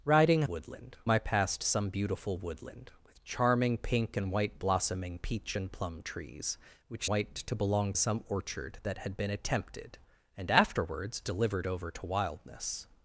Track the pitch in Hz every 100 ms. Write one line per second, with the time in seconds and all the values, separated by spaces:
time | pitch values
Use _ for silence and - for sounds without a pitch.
0 | - 156 160 160 147 82 - - 120 -
1 | - 113 - 104 95 - - 110 101 98
2 | 101 92 - 92 87 82 - - 127 -
3 | - - - - 123 123 123 117 - 117
4 | 113 - 95 101 104 - 95 92 - 92
5 | 90 87 - 110 - 101 95 - 87 82
6 | - - 71 71 - - - - _ 113
7 | - 104 104 - - 113 101 104 101 95
8 | 113 110 - 98 - - 67 - 101 95
9 | 104 95 101 104 - 123 - - - -
10 | - _ _ - 90 123 220 - 87 76
11 | 101 - - 92 113 98 92 90 85 -
12 | 85 98 92 76 - 57 - - - -